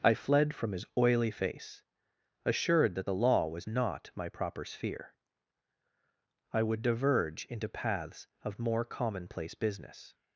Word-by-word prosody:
I 115 Hz, -, +8 dB
fled 145 Hz, +4 st, +3 dB
from 115 Hz, -, -3 dB
his 90 Hz, -2 st, -5 dB
oily 120 Hz, -2 st, +5 dB
face, -, -, -5 dB, 0.6 s
assured 155 Hz, -, +4 dB
that 95 Hz, -, -3 dB
the 95 Hz, 0 st, -1 dB
law 120 Hz, -5 st, +4 dB
was 85 Hz, +4 st, -7 dB
not 110 Hz, -, -2 dB
my -, -, -5 dB
proper -, -, -5 dB
sphere. -, -, -7 dB, 1.4 s
I 110 Hz, -, +3 dB
would 110 Hz, 0 st, 0 dB
diverge 120 Hz, -, +2 dB
into -, -, -4 dB
paths -, -, -4 dB, 0.2 s
of 105 Hz, +1 st, -6 dB
more 115 Hz, 0 st, +1 dB
commonplace 95 Hz, -9 st, -5 dB
business. 105 Hz, -2 st, -5 dB
115 Hz, 140 wpm, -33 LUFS, 100-120 Hz, 1.4 s, I